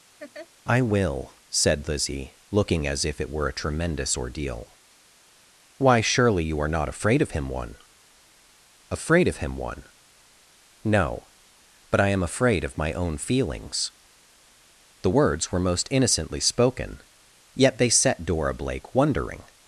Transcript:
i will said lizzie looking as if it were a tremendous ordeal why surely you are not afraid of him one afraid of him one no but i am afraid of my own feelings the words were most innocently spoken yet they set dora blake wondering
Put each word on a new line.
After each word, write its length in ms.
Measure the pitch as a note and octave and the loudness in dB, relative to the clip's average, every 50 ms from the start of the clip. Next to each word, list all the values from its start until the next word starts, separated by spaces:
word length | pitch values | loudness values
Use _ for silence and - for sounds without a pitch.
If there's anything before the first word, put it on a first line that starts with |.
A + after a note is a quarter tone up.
| _ _ _ _ D4+ C#4+ _ - E4 _ _ _ _ - | _ _ _ _ -20 -18 _ -18 -20 _ _ _ _ 0
i 120 | A#2 B2+ | 2 2
will 520 | C3 A2 G#2 G2+ F#2+ E2 C#2 C2 C2 - - _ _ _ | 2 2 2 2 2 0 -2 -4 -8 -12 -18 _ _ _
said 380 | - - - - D#2 D2 C#2+ | -2 2 2 2 2 2 -2
lizzie 480 | D#2 D2+ C#2 - - C2+ C#2 C2 C2 - _ _ _ | -4 -4 -4 -4 -4 -6 -8 -10 -12 -16 _ _ _
looking 340 | G2+ G2+ G2+ - F#2 E2 D2 | 0 0 2 2 0 0 0
as 200 | C#2+ C#2+ C#2 - | -2 -2 -2 -2
if 160 | D#2 D2 - | -4 -4 -4
it 100 | D2+ C#2+ | -8 -6
were 180 | C#2 D#2 D2 | -4 -4 -4
a 140 | C2+ - - | -4 -4 -4
tremendous 560 | - D#2 D2+ D#2 E2+ F2 D2+ C2+ C2+ - - | -6 -4 -2 -2 -2 -2 -2 -4 -2 -4 -4
ordeal 580 | - B1 B1 B1+ D#2 C#2+ C2+ A#1+ A1+ A1 - - _ _ _ _ _ _ _ _ _ _ _ _ _ _ _ _ _ _ _ _ | -4 -4 -6 -6 -6 -6 -6 -6 -8 -12 -16 -20 _ _ _ _ _ _ _ _ _ _ _ _ _ _ _ _ _ _ _ _
why 220 | _ C3+ C3 B2 A2+ | _ 4 6 6 6
surely 440 | G#2+ - - - B2 A#2+ G#2 F2 D#2+ | 4 2 2 4 4 4 4 2 0
you 140 | D#2 D#2 D2 | 0 -2 -2
are 80 | D2 | -2
not 200 | D2+ D#2+ D#2+ D2 | 0 0 -2 -2
afraid 340 | - - - - G#2 A#2+ D3 | -4 -6 -2 0 2 2 2
of 80 | - - | 2 0
him 200 | - D#2 C#2 C2+ | -2 -6 -6 -4
one 260 | B1 B1+ A#1+ A1+ G#1+ - - _ _ _ _ _ _ _ _ _ _ _ _ _ _ _ _ _ _ _ _ _ | -6 -8 -8 -10 -12 -18 -20 _ _ _ _ _ _ _ _ _ _ _ _ _ _ _ _ _ _ _ _ _
afraid 360 | F2 - - - D#3+ F3 F3 | -8 -8 0 2 4 4 4
of 80 | F#2+ D#2 | 2 0
him 220 | - D#2+ C#2 C2 | -2 -6 -6 -6
one 300 | C2 B1+ A#1+ A1+ - - - _ _ _ _ _ _ _ _ _ _ _ _ _ _ _ _ _ _ - | -6 -8 -8 -10 -12 -16 -20 _ _ _ _ _ _ _ _ _ _ _ _ _ _ _ _ _ _ -2
no 440 | G#2+ G#2 G#2 E2+ B1+ A#1 - - _ _ _ _ _ _ _ _ _ _ _ _ - | 2 2 2 2 0 -4 -8 -12 _ _ _ _ _ _ _ _ _ _ _ _ 0
but 80 | - G2+ | 2 4
i 80 | G2+ | 4
am 160 | G2 G2 F#2+ F2 | 4 4 2 0
afraid 400 | E2+ - - B2+ B2 A2 D#2+ C#2+ | -2 0 2 2 4 4 2 0
of 140 | D2 - | -4 -4
my 140 | - D#2 D#2+ D2+ | -2 -2 -2 -2
own 240 | - F2+ E2+ D2+ | -2 -2 -2 -4
feelings 760 | D2 - - A#2+ C3 B2 D#2+ B1 G#1 G#1+ - - - - - _ _ _ _ _ _ _ _ _ _ _ _ _ _ _ _ _ _ _ _ _ _ - | -6 -2 0 0 0 0 -2 -4 -8 -10 -8 -6 -6 -6 -6 _ _ _ _ _ _ _ _ _ _ _ _ _ _ _ _ _ _ _ _ _ _ -2
the 80 | F#2+ | 2
words 420 | F#2 C3+ D3+ F#2+ D2 E2 - - | 4 4 4 2 2 -2 -4 -2
were 80 | - F2+ | -2 0
most 260 | F2+ F#2 F2+ F2 - - | 0 0 0 -2 -2 -2
innocently 500 | C#3 C3 C3 A2 - - D#2+ - C#2 D2 | 0 2 2 2 2 -2 -2 -6 -6 -2
spoken 640 | - - - - A#2 C3 - - A1+ G1+ G1+ - - _ _ _ _ _ _ _ _ _ _ | -2 -2 2 2 2 2 2 -4 -10 -10 -10 -16 -20 _ _ _ _ _ _ _ _ _ _
yet 240 | B2+ C3 C3 B2 | 2 2 2 4
they 120 | - B2 A#2 | 2 2 2
set 340 | - - - C3+ - - E2 | 4 4 2 2 0 0 -2
dora 300 | G2 F2 D#2+ D2+ C2+ B1+ | -2 -2 0 0 -2 -2
blake 400 | B1 C#2+ C2+ B1+ C2 - - - | -4 -6 -6 -6 -6 -10 -2 2
wondering 500 | A#2 C#3 D#3 A#2 D#2 B1 G1+ G1+ G1+ - - _ _ _ | 2 2 4 2 0 -2 -4 -8 -14 -18 -20 _ _ _